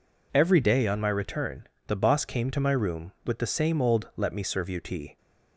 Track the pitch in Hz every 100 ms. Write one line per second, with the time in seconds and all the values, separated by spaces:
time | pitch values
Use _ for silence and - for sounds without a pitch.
0 | _ _ _ 135 170 180 101 131 107 104
1 | 104 101 98 151 113 67 - _ - 101
2 | 110 147 - 120 123 143 139 135 98 82
3 | 87 _ - 117 117 - 156 160 123 113
4 | - - 95 101 95 95 90 90 - 90
5 | 71 - _ _ _